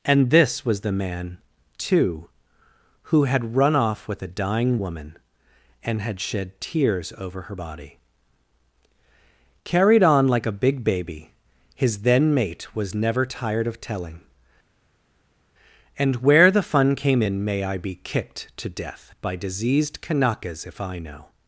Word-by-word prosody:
And 140 -3 +4
this 145 -4 +5
was 110 -4 0
the 105 - -3
man, 90 -2 -5 0.4
too, 85 0 0 0.8
who 155 -3 +3
had 125 -3 -1
run 140 +3 +4
off 110 -6 0
with 105 -3 -7
a - - -6
dying 110 +6 -1
woman, 80 -6 -8 0.7
and 110 -2 -3
had 105 -3 -6
shed 95 -2 -5
tears 110 - -1
over 95 -1 -9
her 100 - -11
body. 85 -5 -12 1.7
"Carried 200 +5 +5
on 145 -6 +6
like 120 -3 +1
a 100 -3 -4
big 130 -1 +1
baby," 85 -5 -4 0.4
his 120 -6 -1
then 125 +7 +4
mate 110 -10 -3
was 105 -3 -4
never 115 +4 0
tired 115 -3 -3
of 115 -1 -6
telling, 90 -6 -8 1.8
"and 135 -2 +1
where 150 +8 +8
the 210 0 +2
fun 140 -3 +2
came 135 -3 +2
in 100 -1 -1
may 100 -1 -2
I 95 0 -3
be 95 0 -8
kicked - - -6
to - - -7
death - - -11
by 90 - -4
diseased 120 - -2
Kanakas 120 - -2
if - - -13
I 90 -2 -6
know. 75 -3 -13
110 Hz, 150 wpm, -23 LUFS, 95-135 Hz, 1.8 s, where